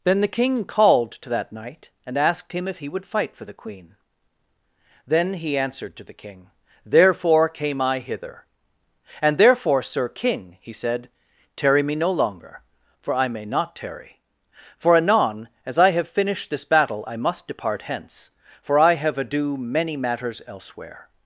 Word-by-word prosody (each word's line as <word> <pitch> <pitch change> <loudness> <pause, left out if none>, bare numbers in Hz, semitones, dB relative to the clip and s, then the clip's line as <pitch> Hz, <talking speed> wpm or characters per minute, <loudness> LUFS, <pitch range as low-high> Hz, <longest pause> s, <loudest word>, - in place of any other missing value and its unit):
Then 190 +2 +3
the 205 - +3
king 245 +1 0
called 200 - +4
to - - -15
that 120 - -3
knight, 115 +8 -14 0.2
and 125 +1 -6
asked 170 +6 +1
him 180 +1 -4
if 185 -1 -7
he 145 -2 -8
would 190 +4 -7
fight 210 +1 -3
for - - -14
the 100 - -14
queen. 95 -6 -15 1.1
Then 175 +4 +1
he 160 -5 -3
answered 135 0 -4
to - - -13
the - - -19
king: 95 -3 -18 0.3
Therefore 170 -4 +5
came 150 -3 -5
I 130 0 0
hither, 475 - -10 0.8
and 150 -1 +3
therefore, 170 - +5
sir 125 - 0
king, 95 - -4
he 115 - -14
said, 120 +2 -2 0.5
tarry 140 0 +3
me 145 +1 -3
no 165 +4 0
longer, 100 - -4 0.4
for - - -4
I 130 0 +1
may 110 -3 -8
not 105 - -3
tarry. - - -12 0.6
For 170 +1 +5
anon 165 - +2 0.2
as - - -3
I 185 +3 +8
have 170 -1 -1
finished 200 -1 -1
this 145 -1 -4
battle 145 -9 +3
I 115 +1 -8
must 115 - -2
depart - - -5
hence, - - -7 0.3
for 145 +1 +2
I 170 +2 +7
have 155 -2 -2
ado 145 +2 -3
many 155 +6 -2
matters 120 -3 -4
elsewhere. 95 -1 -13
145 Hz, 170 wpm, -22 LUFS, 120-175 Hz, 1.1 s, I